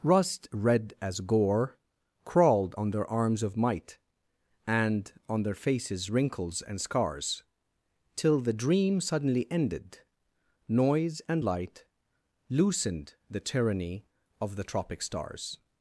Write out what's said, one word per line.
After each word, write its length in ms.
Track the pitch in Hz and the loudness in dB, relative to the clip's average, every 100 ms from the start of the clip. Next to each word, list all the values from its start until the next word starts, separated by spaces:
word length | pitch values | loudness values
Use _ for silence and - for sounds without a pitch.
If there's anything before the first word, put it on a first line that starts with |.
Rust 440 | 151 190 185 - - | 6 4 4 -6 -8
red 440 | 101 110 120 110 - | 0 2 2 0 -8
as 180 | 98 95 | -6 -6
gore 580 | 95 110 98 104 131 - _ _ _ _ | 0 2 4 2 -2 -6 _ _ _ _
crawled 480 | - 175 165 107 95 - | 0 6 6 6 2 -2
on 140 | 104 | -2
their 140 | 98 - | -2 -2
arms 360 | 113 113 110 | 0 2 0
of 140 | 110 104 | -2 0
might 420 | 120 95 - - _ _ _ _ _ _ - | 0 -2 -8 -20 _ _ _ _ _ _ -2
And 440 | 113 110 107 101 - - | 2 2 0 -4 -18 -4
on 140 | 110 | -2
their 120 | 104 | -2
faces 540 | 98 - 127 - 92 92 | -2 -2 -2 -2 -6 -2
wrinkles 520 | 117 135 - 87 85 | 0 0 -2 -6 -6
and 180 | - 98 | -8 -8
scars: 640 | - 131 95 71 - - _ _ _ _ _ _ _ | -4 -2 -2 -4 -8 -8 _ _ _ _ _ _ _
Till 240 | - 160 147 | -2 2 2
the 140 | 120 | 2
dream 480 | 110 123 185 190 190 | 0 2 2 2 0
suddenly 500 | - 156 143 123 - | 0 0 2 0 0
ended; 480 | 170 131 76 - - _ _ _ _ _ _ - | 0 0 -2 -10 -20 _ _ _ _ _ _ -2
noise 520 | 117 131 151 165 160 - | 2 4 2 0 -6 -4
and 180 | 165 | 0
light 420 | 113 90 90 - _ _ _ _ _ _ _ | 0 -2 -4 -10 _ _ _ _ _ _ _
Loosened 680 | 131 202 - 107 82 71 _ _ | 2 2 2 -2 -4 -10 _ _
the 100 | 101 | -8
tyranny 680 | - 131 117 95 85 92 _ _ _ _ | -4 0 2 0 -2 -8 _ _ _ _
of 160 | 107 | -8
the 80 | 98 | -6
tropic 380 | 95 101 - - | -4 -4 -6 -8
stars. 580 | - 92 - - - - _ _ | -6 -6 -8 -12 -14 -16 _ _